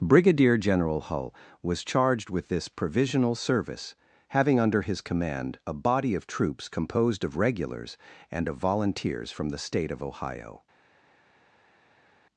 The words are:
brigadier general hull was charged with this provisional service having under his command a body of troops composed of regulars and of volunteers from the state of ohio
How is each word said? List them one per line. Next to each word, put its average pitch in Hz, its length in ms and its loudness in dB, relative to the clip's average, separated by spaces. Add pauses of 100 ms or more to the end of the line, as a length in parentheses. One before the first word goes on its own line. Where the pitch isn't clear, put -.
brigadier 139 540 8
general 90 420 2
hull 69 320 -4 (300)
was 87 220 -2
charged 127 480 0
with 87 180 -4
this 87 220 -2
provisional 120 680 0
service 90 600 -4 (340)
having 135 280 4
under 110 220 4
his 95 220 -4
command 71 640 -4
a 80 80 -6
body 123 400 0
of 82 120 -4
troops - 440 -4
composed 110 560 -2
of 71 100 -6
regulars 78 640 -4 (340)
and 80 160 -2
of 73 80 -4
volunteers 92 720 -2
from 76 200 -6
the 71 80 -6
state 80 340 -4
of 65 100 -8
ohio 62 600 -10 (1700)